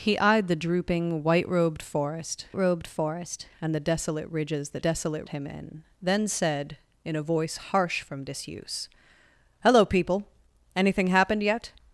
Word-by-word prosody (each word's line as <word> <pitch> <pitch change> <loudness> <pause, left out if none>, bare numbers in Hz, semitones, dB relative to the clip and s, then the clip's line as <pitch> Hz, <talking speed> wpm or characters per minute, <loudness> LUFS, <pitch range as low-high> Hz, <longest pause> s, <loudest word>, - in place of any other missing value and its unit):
He 210 -1 +3
eyed 210 0 +5
the 175 - +2
drooping, 170 0 -1
white 165 +3 +3
robed 170 -3 +1
forest 150 +1 -4
robed 180 -3 +1
forest 160 +1 -5
and 160 -1 -3
the 155 - -1
desolate 160 0 -2
ridges 155 -2 -4
that - - -10
desolate 165 -1 -2
him 145 -2 -7
in, 155 +1 -13 0.2
then 200 +4 +2
said, 150 -6 -1 0.3
in 165 - -5
a 155 - -2
voice 160 0 -1
harsh 190 -3 +1
from 140 -2 -10
disuse: - - -7 0.7
"Hello, 230 0 +9
people! 185 +1 0 0.5
Anything 190 0 +3
happened 190 +3 +5
yet?" 210 +3 0
170 Hz, 150 wpm, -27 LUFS, 155-190 Hz, 0.7 s, Hello